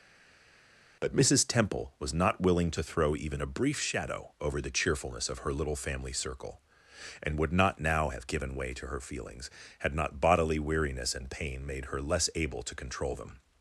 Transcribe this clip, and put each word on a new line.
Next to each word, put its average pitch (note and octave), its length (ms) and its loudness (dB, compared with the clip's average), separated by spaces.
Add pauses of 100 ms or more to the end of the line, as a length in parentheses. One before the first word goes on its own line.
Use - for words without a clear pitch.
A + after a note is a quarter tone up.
(1000)
But - 140 0
Missus C3+ 300 6
Temple C2 520 0
was D2 160 -4
not F2+ 280 4
willing F2 300 6
to - 120 -2
throw D#2 320 2
even D2 260 -4
a C#2+ 60 -2
brief C3 320 0
shadow - 640 -4
over C#2+ 200 0
the - 100 -6
cheerfulness C2 580 0
of C#2 100 -6
her D2 140 -4
little D2 240 -2
family C2 340 -6
circle, - 500 -8 (640)
and D2+ 160 0
would D#2 140 2
not F#2+ 260 4
now D#2 300 2
have A#1+ 180 -6
given C#2+ 300 -4
way C2 180 -4
to C2 140 -8
her C#2 120 -6
feelings - 520 -10 (280)
had D#2 140 -2
not D2 260 -2
bodily E2 380 6
weariness D2 560 0
and C2 160 -8
pain C2+ 380 -6
made C2+ 180 -6
her C2+ 160 -6
less D#2+ 340 0
able C2+ 280 -2
to - 120 -10
control C2 400 -4
them. A1 260 -14 (200)